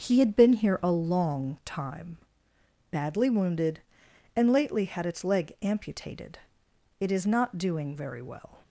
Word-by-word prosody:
He 250 Hz, 0 st, +3 dB
had 250 Hz, -6 st, +5 dB
been 240 Hz, +2 st, +9 dB
here 215 Hz, -5 st, +2 dB
a 175 Hz, -, +1 dB
long 165 Hz, -5 st, -1 dB
time, 155 Hz, +4 st, -9 dB, 0.7 s
badly 155 Hz, -, 0 dB
wounded, 170 Hz, -8 st, 0 dB, 0.5 s
and 235 Hz, +1 st, +5 dB
lately 265 Hz, -7 st, +2 dB
had 175 Hz, -2 st, -6 dB
its 170 Hz, -1 st, -6 dB
leg 185 Hz, -4 st, 0 dB
amputated; 205 Hz, 0 st, -6 dB, 0.6 s
it 195 Hz, 0 st, -2 dB
is 190 Hz, +1 st, -1 dB
not 235 Hz, -3 st, +1 dB
doing 160 Hz, -6 st, -3 dB
very 135 Hz, -5 st, -9 dB
well. 125 Hz, -1 st, -16 dB
180 Hz, 145 wpm, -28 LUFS, 160-215 Hz, 0.7 s, been